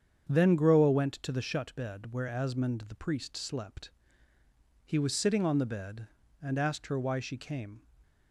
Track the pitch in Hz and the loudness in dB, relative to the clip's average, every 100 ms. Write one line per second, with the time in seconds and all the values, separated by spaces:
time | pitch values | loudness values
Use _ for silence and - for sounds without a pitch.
0 | _ _ - 143 185 165 160 156 151 139 | _ _ 0 4 6 6 8 8 8 6
1 | 139 - - 131 - 151 123 - 117 101 | 2 -4 -6 -4 -4 -6 -6 -8 -8 -8
2 | 113 123 127 120 135 123 127 117 107 110 | -8 -6 -4 -4 -2 -2 -2 -4 -8 -8
3 | - 139 - - - 135 101 - - _ | -4 -4 -6 -10 -8 -8 -8 -14 -18 _
4 | _ _ _ _ _ _ _ _ _ 151 | _ _ _ _ _ _ _ _ _ 0
5 | 143 - 208 208 170 143 123 107 95 110 | 0 0 0 2 2 2 0 -4 -8 -12
6 | 110 _ _ _ 139 135 147 147 - 135 | -16 _ _ _ -6 -2 -2 -4 -6 -4
7 | 131 131 123 131 - 143 104 107 _ _ | -2 -4 -6 -12 -8 -10 -10 -16 _ _
8 | _ _ _ | _ _ _